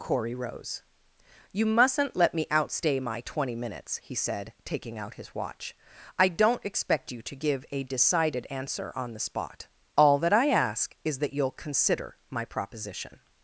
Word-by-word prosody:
Corey 120 -2 -1
rose. 125 -1 -6 0.7
"You 220 +3 +1
mustn't 260 +5 +4
let 175 -1 +4
me 160 -2 -1
outstay 155 -1 +2
my 120 -3 -4
twenty 135 -1 -3
minutes," 115 -4 -5
he - - -11
said, - - -2
taking - - -6
out - - -8
his - - -14
watch. - - -7 0.4
"I 185 0 +7
don't 215 +7 +3
expect 175 -9 0
you 120 -2 -9
to 135 - -8
give 140 -1 -1
a 140 -1 -3
decided 135 +1 +3
answer 135 0 -5
on 125 -2 -4
the 110 - -11
spot. - - -5 0.3
All 145 -1 +8
that 170 +2 +2
I 230 +7 +6
ask 160 - +2
is 150 -4 -2
that 145 -1 -2
you'll 140 -2 0
consider 145 -1 +1
my - - -4
proposition." 105 -3 -7
140 Hz, 170 wpm, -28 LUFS, 125-170 Hz, 0.7 s, All